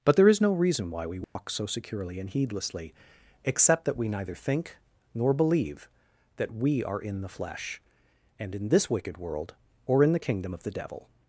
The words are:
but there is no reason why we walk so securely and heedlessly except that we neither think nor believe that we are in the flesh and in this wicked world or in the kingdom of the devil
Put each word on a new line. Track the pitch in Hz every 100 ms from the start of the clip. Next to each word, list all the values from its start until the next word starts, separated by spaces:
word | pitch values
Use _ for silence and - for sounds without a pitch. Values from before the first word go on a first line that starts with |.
but | -
there | 147 196
is | 208
no | 208
reason | 180 180 135 87
why | 82
we | 82 92
walk | 87 - -
so | - 104
securely | - - 107 90 92
and | 95
heedlessly | 139 131 101 - 90 80 _ - _ _ _
except | - - - 160 -
that | 120
we | 113
neither | 101 92 87
think | - 143 160 - _ _ _
nor | 113 123
believe | 139 160 165 80 71 - _ _ _ _ -
that | 107
we | 113 135 139
are | 90 98
in | 104 98
the | 95
flesh | - 87 80 - - _ _ _ _ _ _
and | 101 101
in | 104
this | 170 -
wicked | 107 - 87
world | 87 76 85 - _ _ -
or | 131
in | 147
the | 165
kingdom | - 101 90
of | 90
the | 107
devil | 87 - - - _